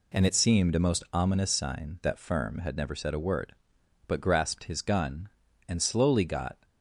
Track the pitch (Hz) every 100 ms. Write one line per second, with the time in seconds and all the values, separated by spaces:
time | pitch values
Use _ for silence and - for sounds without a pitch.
0 | _ - 95 - 117 110 87 82 87 85
1 | - 87 92 95 98 - 69 69 76 90
2 | 73 - - 82 55 - 85 67 71 71
3 | 80 76 85 82 - _ _ _ _ _
4 | - 78 92 85 80 - - 78 - 101
5 | 73 71 98 _ _ _ - 85 - 110
6 | 139 123 82 73 64 - _ _